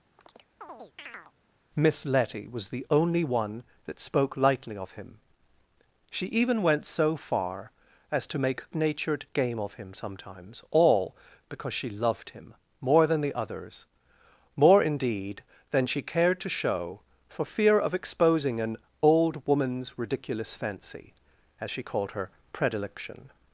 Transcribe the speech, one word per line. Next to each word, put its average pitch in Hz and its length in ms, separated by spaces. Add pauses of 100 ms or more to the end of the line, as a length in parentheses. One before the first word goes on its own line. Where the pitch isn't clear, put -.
(1700)
Miss 151 300
Letty 123 460
was 117 180
the 127 220
only 170 320
one 117 400 (240)
that - 120
spoke 139 380
lightly 135 400
of 95 140
him 92 240 (920)
she - 180
even 233 340
went 156 240
so 156 320
far 98 540 (400)
as 139 160
to - 100
make 135 240 (120)
natured 156 600
game 120 260
of 101 140
him 95 200
sometimes 95 760
all 139 420 (360)
because 131 240
she 127 160
loved 107 400
him 87 240 (260)
more 151 260
than 156 140
the 143 140
others 101 500 (720)
more 180 260
indeed 117 600 (300)
than 131 140
she 131 160
cared 175 360
to 180 120
show, 92 500 (300)
for 151 160
fear 214 340
of 160 140
exposing 160 680
'an 113 160 (260)
old 160 460
woman's 127 500
ridiculous 117 560
fancy,' - 600 (480)
as 113 100
she 127 140
called 101 300
her 95 180 (200)
predilection. 110 760 (240)